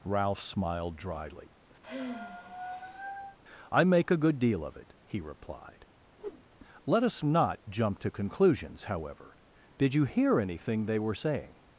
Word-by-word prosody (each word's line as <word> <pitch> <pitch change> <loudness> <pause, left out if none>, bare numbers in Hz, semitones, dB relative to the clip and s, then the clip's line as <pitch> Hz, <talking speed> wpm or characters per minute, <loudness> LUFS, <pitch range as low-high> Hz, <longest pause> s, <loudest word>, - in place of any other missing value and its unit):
Ralph 100 +1 -1
smiled 85 -3 -4
dryly. - - -11 2.2
"I 155 - +6
make 175 -2 +5
a 180 - +5
good 155 -2 +3
deal 120 -3 +1
of - - -10
it," - - -20
he - - -7
replied. - - -15 1.0
"Let 230 +3 +4
us 235 - -1
not 155 +2 +3
jump 105 -1 -1
to - - -4
conclusions, 145 - +1
however. 75 -3 -8 0.4
Did 135 -1 +3
you 150 0 +4
hear 255 - +3
anything 110 +3 -3
they 110 0 0
were 110 0 -2
saying?" 145 +5 -4
115 Hz, 130 wpm, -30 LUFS, 100-155 Hz, 2.2 s, I